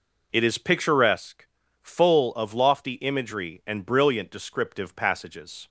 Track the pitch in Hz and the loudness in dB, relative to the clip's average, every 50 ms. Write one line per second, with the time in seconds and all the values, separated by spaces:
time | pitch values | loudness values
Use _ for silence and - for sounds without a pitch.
0 | _ _ _ _ _ _ - 113 113 117 110 - _ - 180 156 - 170 151 135 | _ _ _ _ _ _ 0 2 2 2 0 -2 _ -2 -2 0 2 0 4 4
1 | 120 110 95 - - - - _ - _ _ _ _ _ _ _ _ - - - | 4 4 2 0 -4 -18 -20 _ -20 _ _ _ _ _ _ _ _ -14 2 4
2 | 170 175 165 151 131 117 - - 113 104 107 120 127 139 139 - _ 135 123 - | 4 6 6 4 4 2 -2 -4 -6 -6 0 2 4 4 2 2 _ -10 -10 -6
3 | 127 135 139 139 127 104 110 104 90 82 80 - _ - 107 104 90 - 123 135 | -6 -4 -4 -4 -6 -6 -6 -8 -8 -8 -10 -14 _ -8 -8 -8 -4 0 2 2
4 | 143 147 127 107 92 - - 98 - - - 131 117 - - - 95 85 _ - | 4 4 2 0 -6 -8 -12 -16 -16 -8 -6 -6 -6 -4 -6 -10 -10 -10 _ -4
5 | 110 98 92 - - 85 - 85 78 - - - - _ | -2 -2 -2 -2 -8 -16 -16 -16 -16 -16 -18 -18 -18 _